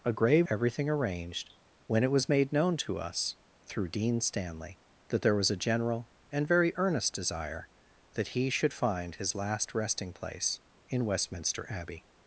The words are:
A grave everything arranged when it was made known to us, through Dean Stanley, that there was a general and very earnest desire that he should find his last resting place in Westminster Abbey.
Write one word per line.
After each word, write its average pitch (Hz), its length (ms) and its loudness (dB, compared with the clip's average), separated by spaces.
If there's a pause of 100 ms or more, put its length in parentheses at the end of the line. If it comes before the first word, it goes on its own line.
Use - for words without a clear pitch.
A 120 80 2
grave 131 380 6
everything 120 400 0
arranged 90 600 -2 (360)
when 113 160 4
it 131 80 4
was 139 180 4
made 139 240 4
known 165 260 2
to 90 200 -2
us, - 360 -6 (300)
through 95 240 -2
Dean 117 320 0
Stanley, 82 580 -6 (300)
that 110 140 0
there 104 120 6
was 101 160 2
a 101 60 0
general 117 520 0 (220)
and 147 160 0
very 170 300 4
earnest 180 360 0
desire 82 560 -6 (460)
that 110 140 -2
he 127 200 0
should - 240 0
find 90 420 -2
his 98 200 -4
last 101 400 -4
resting 104 380 -2
place - 480 -6 (280)
in 123 160 0
Westminster 92 680 -2
Abbey. 85 360 -8 (200)